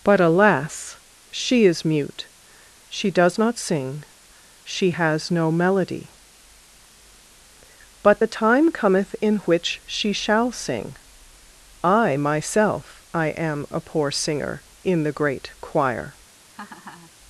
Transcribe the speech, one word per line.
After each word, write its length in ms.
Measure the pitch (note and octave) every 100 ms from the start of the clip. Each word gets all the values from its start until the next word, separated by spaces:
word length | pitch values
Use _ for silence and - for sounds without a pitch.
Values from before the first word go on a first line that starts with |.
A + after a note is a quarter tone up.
But 160 | - G3+
alas! 760 | E3+ E3+ G#3 C#3+ D3+ - - - - - -
she 360 | - - B3
is 200 | G3 E3
mute. 420 | D#3+ D#3 C#3+ - - - - - - - -
She 220 | - G3+
does 260 | F3+ F3+ F3+
not 200 | A3 A#3+
sing. 460 | - D#3+ C3 D3 C#3+ - - - - -
She 280 | - - F#3+
has 420 | E3 E3 D#3 -
no 200 | E3+ D#3+
melody. 600 | E3 F3+ F#3+ F3 - - - - - - - - - - - - - - - - - - - - -
But 180 | G#3 G#3
the 80 | A3
time 460 | - A3 B3+ E4
cometh 420 | - G3+ F#3+ G3 -
in 140 | G#3+ G#3+
which 440 | - E3+ - - -
she 260 | - G#3
shall 400 | G3 - G#3+ B3
sing. 440 | - - A#2+ - C3 - - - - - - - -
I, 340 | E3+ G#3+ G#3+ C#3
myself, 880 | D3 D3+ - G#3+ G#3+ C3+ - - -
I 140 | E3+ D#3
am 380 | - D#3+ D3 -
a 100 | D#3+
poor 300 | - E3 C#3+
singer 520 | - - D3 B2+ C3+ - -
in 200 | F3 F3
the 80 | D3+
great 400 | C#3 D3 B2+ - -
choir." 560 | - E3 C3+ A2 D#2 - - - - - G#3 - G3 F3 E3 -